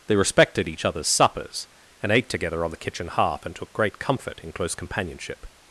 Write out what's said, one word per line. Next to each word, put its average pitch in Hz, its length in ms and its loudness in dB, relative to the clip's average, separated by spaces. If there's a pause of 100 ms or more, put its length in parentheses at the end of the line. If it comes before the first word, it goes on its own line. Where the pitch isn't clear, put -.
They 107 80 4
respected 98 520 4
each 80 180 -6
other's 80 220 -2
suppers, - 600 0 (360)
and 104 80 0
ate 117 180 4
together 85 360 -2
on 82 60 -4
the 82 60 -12
kitchen - 300 -8
hearth, 85 380 0
and 90 100 -8
took - 160 -12
great 107 280 -2
comfort - 420 -4
in 80 100 -12
close 85 220 -4
companionship. - 720 -8 (240)